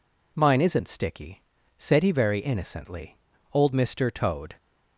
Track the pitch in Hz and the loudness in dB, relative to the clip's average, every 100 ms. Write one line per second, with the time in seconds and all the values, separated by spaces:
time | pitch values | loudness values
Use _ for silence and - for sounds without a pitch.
0 | _ _ _ - 151 131 170 139 92 - | _ _ _ 2 4 4 4 0 -4 -6
1 | 82 - 76 95 _ _ _ _ - 151 | -6 -6 -18 -18 _ _ _ _ 2 2
2 | 190 147 107 104 143 110 - - 71 87 | 4 2 0 0 -2 -4 -6 -10 -12 -14
3 | - _ _ _ _ 147 143 131 123 - | -14 _ _ _ _ 2 2 2 -2 0
4 | 127 - 104 76 76 - _ _ _ | -4 0 -4 -4 -10 -18 _ _ _